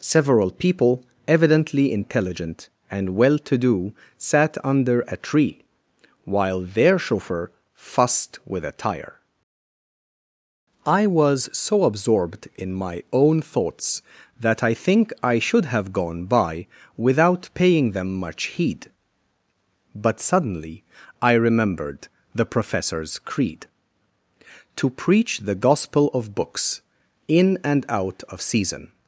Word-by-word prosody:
Several 135 -11 +3
people, 125 - +1 0.2
evidently 155 -3 +4
intelligent 90 -5 -4 0.2
and 95 -1 -4
well 130 +7 +5
to 145 -2 -1
do, 110 -6 0 0.2
sat 155 0 +2
under 130 -3 +2
a - - -8
tree 150 0 0 0.6
while 95 -2 -1
their 110 - +4
chauffeur - - -4 0.2
fussed - - -1
with - - -6
a - - -6
tire. - - -7 1.7
I 200 +3 +4
was 145 - +2
so 210 -3 +1
absorbed 105 -5 0
in 95 0 -8
my 95 -2 -7
own 150 +5 +4
thoughts - - -3 0.4
that 115 0 0
I 115 -1 +3
think 195 - +2
I 125 -2 +2
should 230 - +2
have 105 -8 -3
gone 85 -1 -4
by 90 -5 0 0.3
without 160 +9 +3
paying 170 -10 +4
them 95 -1 -5
much 95 -4 -5
heed, - - -4 1.1
but 105 +2 -1
suddenly 90 - -2 0.4
I 120 0 +5
remembered 110 -11 +1 0.3
the - - 0
Professor's 80 -2 -3
creed - - -4 1.1
to 135 - +1
preach 190 - +1
the 100 -1 -4
gospel 145 +6 +2
of 115 -5 -4
books - - -3 0.5
in 180 +4 +4
and 145 -2 +1
out 95 -2 -4
of - - -13
season. - - -3
120 Hz, 120 wpm, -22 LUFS, 95-155 Hz, 1.7 s, well